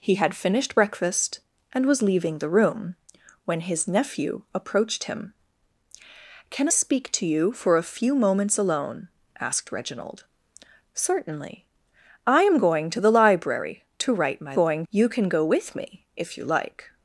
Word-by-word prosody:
He 195 -4 +2
had 195 0 0
finished 225 +9 -1
breakfast, 195 -4 +1 0.3
and 260 -1 0
was 280 -2 +3
leaving 185 -6 0
the 150 - -5
room, 200 -1 +1 0.5
when 170 -2 -2
his 170 0 -3
nephew 210 +9 -2
approached 215 +3 -1
him 205 -1 -9 1.2
"Can 280 +3 -1
speak 265 -7 +2
to 190 - 0
you 160 +5 +1
for 180 -8 +2
a 165 - -1
few 250 +4 -1
moments 205 -2 +2
alone?" 180 0 -3 0.3
asked - - -3
Reginald. - - -10 0.7
"Certainly. 295 - -4 0.6
I - - +6
am 365 -8 +5
going 165 -3 +1
to - - -4
the 215 +1 +6
library 215 -6 +3
to 255 - 0
write - - -1
my 135 -1 -12
going. 160 -1 +1
You 220 +2 +3
can 230 -5 -1
go 155 -3 +1
with 355 - -1
me, - - -12
if - - -8
you - - -10
like." - - -4
200 Hz, 155 wpm, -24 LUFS, 170-235 Hz, 1.2 s, I